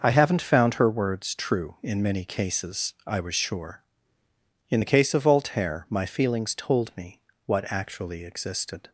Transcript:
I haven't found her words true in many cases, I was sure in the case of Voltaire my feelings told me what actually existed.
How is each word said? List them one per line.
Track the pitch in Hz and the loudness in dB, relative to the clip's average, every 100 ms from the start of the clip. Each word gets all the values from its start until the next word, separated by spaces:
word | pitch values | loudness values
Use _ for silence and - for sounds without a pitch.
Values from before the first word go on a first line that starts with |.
I | 123 | 6
haven't | 131 151 180 | 6 6 4
found | - 131 120 | 4 6 6
her | - 117 | 4 2
words | 110 98 95 - | 4 -2 -2 -8
true | - - 98 85 - | -10 -2 -2 -2 -8
in | - 101 | -6 -2
many | 101 98 | 0 -2
cases, | 90 - 95 - 87 95 - _ | -4 -4 -4 -4 -8 -8 -8 _
I | - 101 | -6 -6
was | 87 | -4
sure | - - 95 82 - _ _ _ _ _ _ _ _ _ | -4 -4 -6 -8 -16 _ _ _ _ _ _ _ _ _
in | 117 | -2
the | |
case | 104 139 139 | 4 4 4
of | 151 | 2
Voltaire | 147 143 - 113 90 78 - | 4 4 2 -4 -4 -6 -4
my | 101 | -4
feelings | 95 - 131 117 107 | -4 -2 0 0 -4
told | - - 131 113 - | -8 0 0 0 -8
me | 90 _ _ _ | -16 _ _ _
what | - 98 98 | -2 -2 -2
actually | 98 95 - 90 85 | -6 -6 -10 -8 -8
existed. | 87 - 98 95 - 92 - | -10 -10 -10 -8 -10 -12 -14